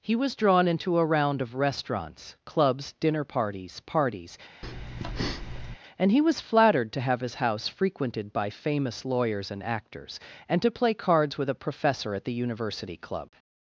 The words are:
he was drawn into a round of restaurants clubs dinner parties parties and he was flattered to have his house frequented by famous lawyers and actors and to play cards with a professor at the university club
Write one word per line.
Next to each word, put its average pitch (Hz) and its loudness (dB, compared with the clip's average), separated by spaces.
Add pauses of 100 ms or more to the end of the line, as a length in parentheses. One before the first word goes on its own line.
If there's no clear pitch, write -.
he 220 2
was 254 0
drawn 185 6
into 170 2
a 165 4
round 143 2
of 117 -6
restaurants 123 -4
clubs 139 2
dinner 156 0
parties 101 -4
parties 110 0 (1600)
and 190 2
he 254 6
was 311 2
flattered 202 4
to 143 -2
have 127 0
his 123 -6
house 113 -2
frequented 120 -2
by 104 -2
famous 139 -4
lawyers 117 -2
and 98 -8
actors 107 -8 (300)
and 165 2
to 233 4
play 233 0
cards 156 2
with 135 -2
a 135 -2
professor 131 -2
at 98 -6
the 123 -4
university 110 -6
club 80 -10 (320)